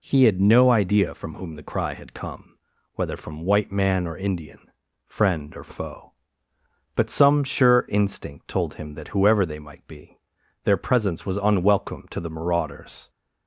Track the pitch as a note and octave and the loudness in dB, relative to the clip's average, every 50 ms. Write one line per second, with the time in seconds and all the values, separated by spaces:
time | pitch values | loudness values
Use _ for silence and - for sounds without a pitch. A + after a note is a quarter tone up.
0 | _ - - C3+ C3 A2+ F#2 F#2 G2 G2+ A2 A#2+ B2+ B2+ A#2+ A2 G2 F2 G#2 G#2 | _ 0 4 4 4 4 4 4 4 6 6 6 6 4 4 2 2 2 2 2
1 | F#2 D2 C#2+ - - F2 D2+ D#2+ G2 E2 D#2+ D2+ D2+ - - G2 F2 D2+ C#2 - | 2 0 -4 -10 -10 -10 -8 -8 -8 -8 -10 -10 -12 -6 -4 -4 -4 -4 -6 -8
2 | D#2 C2 _ - - E2 C#2+ - - - _ _ _ _ _ _ _ _ _ - | -14 -16 _ -10 -8 -8 -8 -10 -16 -20 _ _ _ _ _ _ _ _ _ -4
3 | F#2 D#2+ D#2 - - - D2+ D2+ E2 F2+ G#2 G#2 G#2 - G2 G2+ G2 G2 F#2+ F#2 | -4 -4 -4 -8 -8 -10 -8 -6 0 2 2 2 2 0 -2 0 2 2 2 2
4 | F2+ E2 D#2+ - F#2+ G2+ F#2+ E2+ D#2 - - - _ _ _ _ _ _ _ _ | 0 -2 -4 -2 -2 -2 -2 -2 -4 -10 -16 -20 _ _ _ _ _ _ _ _
5 | _ _ - - G#2+ G2 F2 D#2 D2 D2 - D2 D2+ - - - E2 D2+ C2 - | _ _ 0 2 2 2 2 -2 -6 -10 -12 -12 -14 -14 -8 -8 -8 -8 -8 -12
6 | - - _ _ _ _ _ _ _ _ _ _ _ _ _ _ _ _ _ - | -18 -20 _ _ _ _ _ _ _ _ _ _ _ _ _ _ _ _ _ -2
7 | - - - - D3 C#3 D3 D3 C#3 - - - C3 B2 B2 B2 - - G2+ G#2 | -2 -2 2 4 4 4 4 2 -2 -4 0 2 4 4 4 4 2 0 0 0
8 | G#2 F#2+ - - - D#2 C#2+ - _ - - F#2+ F2 D#2 - - E2 D2+ D2 D#2+ | 0 0 -2 -8 -10 -12 -12 -14 _ -4 -2 -2 -2 -2 -6 -8 -10 -10 -8 -10
9 | D2+ - - G2 F#2+ G#2 A2 G#2 F#2+ D#2+ D2+ D2+ D2+ D2+ D2+ _ _ - D#2 D2 | -12 -4 0 4 4 4 4 4 2 0 -2 -10 -10 -14 -16 _ _ -14 -14 -14
10 | - _ _ _ _ _ _ _ _ _ _ _ _ A2 G2+ F#2 - - C3 B2 | -14 _ _ _ _ _ _ _ _ _ _ _ _ 0 0 0 2 0 0 2
11 | G#2+ G2 E2 - - G2 F#2+ G2+ G2 G#2+ G#2+ F#2+ F2 G2+ G2+ G2 - - F2 D2 | 2 0 -2 -2 -4 -4 -4 0 2 2 2 4 4 4 2 2 0 -6 -10 -10
12 | C#2+ - - - E2+ E2+ D#2+ D#2+ E2 F2 F2 E2+ D#2+ C#2+ C#2+ D2 - - - - | -12 -10 -8 -6 -6 -6 -6 -4 -2 0 0 0 0 -2 -8 -14 -16 -18 -20 -20
13 | - _ _ _ _ _ _ _ _ | -20 _ _ _ _ _ _ _ _